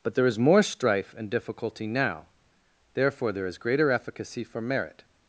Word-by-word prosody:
But - - -4
there 130 - +4
is 120 -4 +2
more 170 - +8
strife 100 - 0
and 110 -2 -9
difficulty 110 -1 -5
now. 110 -9 -1 0.7
Therefore 135 -4 +1
there 95 -1 -5
is 90 -1 -7
greater 135 +5 +2
efficacy 120 0 -4
for 115 0 -9
merit. 130 +3 -4
115 Hz, 170 wpm, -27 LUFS, 105-130 Hz, 0.7 s, more